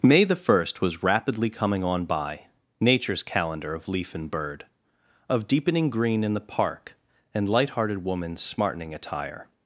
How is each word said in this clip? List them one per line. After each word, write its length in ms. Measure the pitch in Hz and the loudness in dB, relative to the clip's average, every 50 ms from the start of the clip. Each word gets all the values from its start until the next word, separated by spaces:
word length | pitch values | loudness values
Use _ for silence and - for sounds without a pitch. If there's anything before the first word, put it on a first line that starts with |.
| - | 8
May 200 | 127 143 175 208 | 8 8 8 6
the 120 | 185 185 | 4 0
first 460 | - - - 107 90 82 - - - | 0 4 4 4 4 4 -2 -4 -2
was 220 | 95 90 80 - - | -2 -2 -2 0 2
rapidly 480 | 92 101 110 - - 110 110 113 113 | 2 2 2 0 -2 -2 -2 -2 -4
coming 320 | 110 - 107 101 101 95 92 | -2 -2 0 0 0 0 0
on 220 | 90 90 90 90 | 0 0 0 0
by 420 | 80 85 78 73 73 76 - - _ _ _ _ _ _ _ | -2 -2 -2 -2 -6 -8 -10 -14 _ _ _ _ _ _ _
Nature's 420 | 104 120 127 127 - - 123 - | 4 4 4 4 2 -2 -4 -4
calendar 540 | - - - 98 85 80 80 78 76 76 80 | -6 -4 -2 -2 -2 0 -4 -6 -6 -6 -8
of 120 | 85 - | -6 -4
leaf 280 | - 95 92 87 - - | -4 -4 -4 -4 -4 -6
and 160 | 85 80 76 | -8 -6 -4
bird, 340 | - 80 76 73 71 - - _ _ _ _ _ _ _ _ _ _ _ _ - | -4 -6 -6 -6 -10 -14 -18 _ _ _ _ _ _ _ _ _ _ _ _ -2
of 180 | 131 120 107 | -2 -2 0
deepening 440 | - 131 156 143 175 165 170 160 147 | 0 0 0 2 0 0 2 0 0
green 320 | 117 113 117 113 110 107 107 | 0 0 2 2 2 2 2
in 100 | 107 104 | 0 0
the 80 | 104 | -2
park 520 | 104 - - - 104 82 - - _ - - _ _ _ _ _ _ _ _ | -4 -4 -2 0 0 0 -2 -8 _ -20 -20 _ _ _ _ _ _ _ _
and 120 | 107 101 | -2 0
light 240 | 98 107 120 139 147 | 2 2 2 2 0
hearted 320 | - 120 110 104 104 98 87 | -2 -2 -2 -2 -2 -4 -4
woman's 380 | 92 92 90 85 85 82 80 | -4 -4 -2 -4 -6 -6 -8
smartening 540 | - - - - 104 95 - 85 82 80 78 | -8 -6 -2 0 0 0 0 -4 -8 -10 -10
attire. 520 | 76 - - 80 73 73 69 - - - _ _ _ _ | -12 -8 -8 -6 -6 -6 -8 -10 -14 -18 _ _ _ _